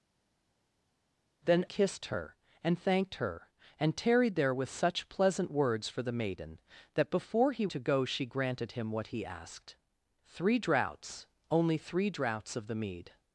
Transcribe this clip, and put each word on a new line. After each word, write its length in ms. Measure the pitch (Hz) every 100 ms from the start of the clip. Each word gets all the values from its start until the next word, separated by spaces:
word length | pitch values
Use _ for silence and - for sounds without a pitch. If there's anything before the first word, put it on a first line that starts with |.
| _ _ _ _ _ _ _ _ _ _ _ _ _ _
Then 200 | 160 175
Kissed 420 | 180 - 196 - -
her 300 | 104 78 _ _ _
and 160 | 165 175
thanked 360 | - 185 190
her, 360 | - 113 85 - _ - _
and 180 | 156 -
tarried 380 | 233 240 240
there 200 | 165 135
with 140 | 131 131
such 400 | - 175 - -
pleasant 420 | - 190 185 185
words 380 | 147 135 113 -
for 140 | -
the 100 | 123
maiden 460 | 120 107 90 78 80 _ - -
that 160 | - 147
before 400 | 180 - 226 269
he 140 | 240 196
to 140 | 147
go 260 | 120 139 131
she 200 | - 127
granted 460 | 135 131 123 117
him 200 | - 110
what 160 | 110 107
he 180 | 117 90
asked, 500 | 87 82 - - - _ _ _ _
three 360 | _ - 180 240
draughts, 680 | 185 139 95 73 - - - _ _
only 280 | 160 165 156
three 320 | - 175 202
draughts 460 | 160 123 110 - 123
of 120 | 107
the 80 | 110
mead. 360 | 104 87 - _ _